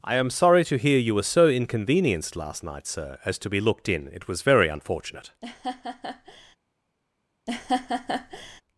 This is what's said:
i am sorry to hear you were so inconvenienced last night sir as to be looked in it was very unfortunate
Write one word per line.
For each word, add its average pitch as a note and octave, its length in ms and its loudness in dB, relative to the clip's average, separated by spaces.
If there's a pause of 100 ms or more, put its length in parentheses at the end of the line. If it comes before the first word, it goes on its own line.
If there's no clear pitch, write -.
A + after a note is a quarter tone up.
i A#2 120 -2
am C3 140 0
sorry F3 360 4
to C#3+ 120 -2
hear C#3 200 4
you A2+ 160 2
were G2+ 100 0
so E3+ 240 4
inconvenienced B2 880 0
last D2+ 280 -8
night D2 240 -10
sir C#2 360 -10
as F#2+ 160 -4
to G#2+ 100 -8
be G2 120 0
looked G#2+ 260 0
in D2+ 240 -4
it - 160 -14
was F2 140 -6
very A#2 260 6
unfortunate - 640 -8 (3500)